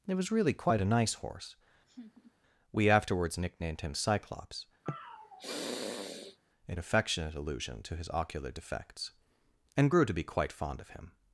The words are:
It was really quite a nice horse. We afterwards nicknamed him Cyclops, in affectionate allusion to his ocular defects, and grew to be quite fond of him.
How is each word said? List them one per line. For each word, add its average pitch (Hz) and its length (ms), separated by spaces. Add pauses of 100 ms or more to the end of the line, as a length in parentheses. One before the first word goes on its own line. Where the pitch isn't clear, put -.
It 190 80
was 185 160
really 214 220
quite - 280
a 95 40
nice 113 300
horse. - 400 (1160)
We 104 160
afterwards 95 480
nicknamed 85 440
him 76 140
Cyclops, - 720 (2000)
in 85 120
affectionate 85 560
allusion 69 480
to - 120
his 82 140
ocular 76 420
defects, - 600 (680)
and 139 140
grew 151 180
to 101 80
be 80 100
quite - 280
fond 71 280
of - 100
him. - 220 (220)